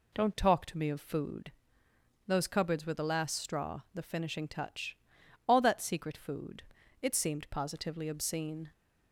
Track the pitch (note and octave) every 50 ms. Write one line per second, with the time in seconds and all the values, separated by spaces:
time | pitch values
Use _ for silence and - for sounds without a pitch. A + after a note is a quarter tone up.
0 | _ _ _ - G#3+ G#3+ - - - G3 F3+ - - - - D#3+ D#3 D3+ D3 D3
1 | - - - D#3 C#3+ C#3+ - - - - - _ _ _ _ _ _ _ _ _
2 | _ _ _ _ _ - F#3 F#3 F3 - - G#3 F#3+ E3+ E3+ D#3 D#3 E3 D#3 D#3
3 | D3+ D#3 D#3+ D#3+ D#3+ D3 - - - - - C#3+ D3 D#2 E2 D3 - _ _ E3+
4 | E3 - - E3 E3 D#3 - D#3+ D#3 D3 - D#3 C#3+ - _ - - - - _
5 | _ _ _ - - - - _ _ - A#3+ B3+ A#3+ A#3+ - - - - F3+ D#3
6 | - D#3 D3 - - - C#3+ - - - - - - - - _ - - _ _
7 | - C4 C4 - - E3+ D3+ D3 - - - D3+ C#3 D3+ - - - E3+ D#3+ E3
8 | D#3 D#3 D3+ D3+ - - - D#3+ D#3 D#3 D#3 D#3+ D#3+ D3+ _ _ _ _ _ _
9 | _ _